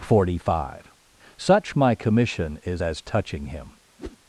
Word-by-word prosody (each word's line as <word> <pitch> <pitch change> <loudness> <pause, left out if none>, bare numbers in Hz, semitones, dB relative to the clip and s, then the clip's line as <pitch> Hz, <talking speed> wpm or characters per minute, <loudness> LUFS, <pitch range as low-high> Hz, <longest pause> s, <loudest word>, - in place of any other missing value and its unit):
Forty 90 -7 +2
five - - -5 0.5
Such 195 +1 +3
my 135 -5 +5
commission 105 -9 0
is 90 0 -4
as 80 -4 -4
touching 70 0 -4
him. - - -14
90 Hz, 125 wpm, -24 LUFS, 85-120 Hz, 0.5 s, my